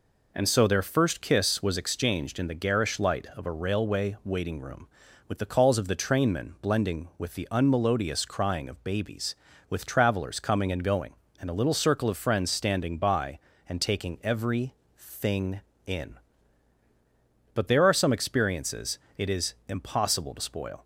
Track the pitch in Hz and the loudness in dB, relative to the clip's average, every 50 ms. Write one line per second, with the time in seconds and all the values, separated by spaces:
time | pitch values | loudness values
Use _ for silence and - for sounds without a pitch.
0 | _ _ _ _ _ _ _ - 101 - - 127 113 101 101 98 95 - - 156 | _ _ _ _ _ _ _ -2 -2 2 4 4 6 6 4 2 0 0 2 2
1 | 165 165 - - - - 147 104 92 - - - - 101 87 90 - - - - | 2 2 0 -6 0 2 2 4 4 2 -2 0 -2 -2 -2 -2 -4 -4 -4 0
2 | - 123 101 82 71 71 - - 90 82 82 82 98 98 101 107 113 110 - - | 0 0 0 0 -4 -6 -6 -6 -6 -6 -4 -4 -2 0 2 2 0 0 -2 0
3 | 104 92 82 65 - - - - 87 87 80 78 87 92 101 104 113 104 104 98 | 0 0 0 0 -6 -12 -14 -8 -8 -6 -6 -4 -2 0 0 0 0 0 0 0
4 | 101 101 104 - _ 101 95 90 87 85 80 73 65 67 - - - _ _ _ | 0 -2 -4 -8 _ -4 -4 -2 -2 -4 -6 -8 -8 -12 -12 -14 -18 _ _ _
5 | - - - - _ _ 98 - 107 - - 127 127 135 127 113 98 90 92 - | -20 -20 -20 -20 _ _ -6 -6 -6 0 4 6 6 6 4 2 0 -2 -2 -4
6 | - - 135 135 139 117 90 71 57 82 90 _ - 101 107 110 107 92 85 76 | 0 0 2 2 4 2 2 0 -4 -10 -14 _ -2 0 2 2 2 0 -2 -4
7 | 82 85 _ - - 87 - 95 87 - 113 120 135 139 131 123 113 117 120 117 | -6 -12 _ -8 -8 -8 -6 -8 -8 -2 0 2 4 4 4 4 4 2 2 2
8 | 104 80 71 - - - - - 101 98 92 80 69 65 90 - _ 92 98 107 | 0 -2 -2 -4 -6 -6 -2 -2 0 0 0 -2 -4 -8 -12 -10 _ -4 -4 -4
9 | 98 - - - - - - _ _ - - - _ _ - 95 - - - 131 | -4 -6 -10 -10 -10 -10 -10 _ _ -20 -20 -20 _ _ -6 -6 -6 0 4 4
10 | 123 120 110 95 73 62 - - - - 107 101 98 92 92 90 87 98 101 92 | 4 6 4 2 -6 -6 -8 -6 -2 0 0 2 2 0 -2 0 0 0 0 0
11 | 69 - - _ _ _ _ _ - 87 85 95 123 156 151 - - 156 143 - | -2 -6 -14 _ _ _ _ _ -8 -6 -2 0 0 2 0 2 2 2 2 2
12 | 127 113 95 - - 127 110 98 90 87 - - - 104 98 92 85 85 85 80 | 0 -2 -2 0 0 0 2 2 0 -2 -2 -2 0 0 0 0 -2 -4 -4 0
13 | 101 101 98 82 67 69 69 - _ _ _ _ _ - 90 87 - - 104 95 | 0 2 2 0 -2 -4 -10 -14 _ _ _ _ _ -8 -4 -2 0 0 0 0
14 | - 90 82 - - 107 120 110 113 120 117 120 123 131 _ _ _ _ _ _ | -2 -8 -8 -4 -2 -2 -2 0 0 -2 0 -2 -2 -4 _ _ _ _ _ _
15 | - - - - - 107 101 98 95 92 95 98 - _ _ _ _ - 92 85 | -20 -20 -10 -2 0 0 0 2 0 -2 -4 -8 -10 _ _ _ _ -6 -4 -4
16 | 67 55 - - _ _ _ _ _ _ _ _ _ _ _ _ _ _ _ _ | -6 -8 -14 -20 _ _ _ _ _ _ _ _ _ _ _ _ _ _ _ _
17 | _ _ _ _ _ _ _ _ _ _ _ 117 98 - 123 139 175 190 190 - | _ _ _ _ _ _ _ _ _ _ _ -2 2 4 6 6 6 6 6 6
18 | - 151 117 101 - - - 127 110 98 92 76 71 - - 57 57 - - - | 4 4 2 2 -2 0 2 2 2 2 2 -2 -4 -6 -8 -6 -8 -8 -8 -10
19 | _ _ _ - 101 92 98 90 85 - - _ _ - 101 92 - - - 123 | _ _ _ -4 -2 -2 0 -2 -2 -6 -8 _ _ -8 -8 -6 -6 -4 0 0
20 | 107 101 - - 80 69 62 - - - - 82 69 57 50 - _ | 0 2 0 -2 -4 -8 -10 -10 -10 -8 -8 -8 -8 -8 -10 -12 _